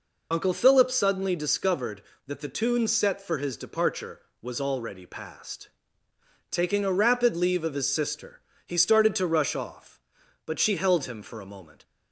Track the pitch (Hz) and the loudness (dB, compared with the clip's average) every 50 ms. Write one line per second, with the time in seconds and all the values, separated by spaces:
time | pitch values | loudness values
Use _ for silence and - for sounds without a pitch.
0 | _ _ _ _ _ _ 165 170 - 185 180 - - 262 269 262 247 254 - - | _ _ _ _ _ _ -2 0 2 0 0 6 6 8 8 8 6 4 2 0
1 | 202 196 196 185 190 190 180 156 147 143 - - - 190 180 135 123 113 104 101 | 2 2 2 0 0 -2 0 -2 0 -4 -2 0 0 0 0 0 -2 -6 -6 -10
2 | _ - - _ _ - 143 - - 135 - - 220 247 240 240 233 202 - - | _ -20 -20 _ _ -10 -8 -8 -8 -10 -4 -2 0 2 2 2 2 0 0 2
3 | 208 202 190 - - - 170 131 143 139 117 - 131 113 - 160 175 160 - - | 2 0 0 -2 -4 -4 -2 -2 -2 -4 -4 -6 -10 -8 -2 0 0 0 0 -2
4 | 110 95 85 - _ _ _ _ - 123 120 110 139 139 135 127 117 110 98 95 | -10 -10 -12 -16 _ _ _ _ -10 -8 -6 -4 -2 -2 -2 -2 -4 -8 -8 -10
5 | 90 - - 113 104 92 78 - - - - - - - _ _ _ _ _ _ | -14 -14 -12 -12 -12 -12 -14 -16 -14 -14 -14 -14 -16 -20 _ _ _ _ _ _
6 | _ _ _ _ _ _ _ _ _ _ - - 180 175 202 202 202 196 185 185 | _ _ _ _ _ _ _ _ _ _ -2 -2 0 0 0 0 0 0 2 2
7 | 214 233 247 240 247 240 170 170 180 180 180 175 156 160 135 143 135 - - 160 | 4 2 2 4 2 2 2 2 0 2 2 0 0 -2 -2 -2 -4 -2 -2 -2
8 | 147 - - - - 78 - _ _ _ _ _ _ - 175 175 - - 220 220 | -2 -4 -4 -10 -12 -18 -18 _ _ _ _ _ _ -6 -2 -2 2 4 4 4
9 | 214 214 - - 190 165 160 160 143 - - 143 120 92 71 - - - - _ | 4 4 2 0 -2 2 2 2 2 0 -2 -6 -6 -6 -10 -16 -20 -20 -20 _
10 | _ _ _ _ _ _ _ _ _ - 160 - - 220 202 156 180 190 180 165 | _ _ _ _ _ _ _ _ _ -8 -4 -2 0 -2 0 0 2 2 2 2
11 | 131 131 117 107 101 - 120 107 98 98 101 98 90 78 78 78 - _ _ _ | 2 -4 -10 -10 -10 -12 -12 -10 -10 -10 -12 -14 -14 -18 -20 _ -20 _ _ _
12 | _ _ | _ _